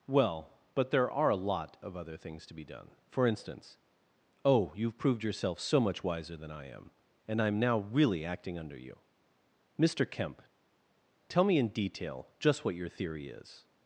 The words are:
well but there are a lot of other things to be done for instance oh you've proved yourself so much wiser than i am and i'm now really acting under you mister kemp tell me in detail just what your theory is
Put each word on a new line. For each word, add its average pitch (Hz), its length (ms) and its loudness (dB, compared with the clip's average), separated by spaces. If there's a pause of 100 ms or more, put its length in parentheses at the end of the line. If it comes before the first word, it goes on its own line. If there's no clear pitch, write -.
well 107 500 2 (180)
but 127 160 0
there 127 200 2
are 147 160 2
a 110 80 4
lot 92 460 -2
of 92 160 -10
other 80 180 -8
things 80 300 -12
to - 80 -18
be 78 100 -12
done 62 320 -16 (140)
for 127 180 4
instance - 500 -2 (680)
oh 110 280 6
you've 110 240 -4
proved 117 260 0
yourself 101 360 -2
so 139 220 2
much 98 240 0
wiser 82 320 -4
than 78 140 -12
i 71 160 -12
am 50 240 -16 (360)
and 110 140 0
i'm 104 180 2
now 120 200 2
really 104 440 2
acting 87 340 -6
under 73 200 -10
you 62 220 -16 (800)
mister 151 280 2
kemp 78 360 -6 (880)
tell 180 160 2
me 196 140 4
in 120 100 4
detail 90 720 -6
just - 240 2
what 95 120 0
your 87 120 -6
theory 78 400 -6
is - 380 -18 (200)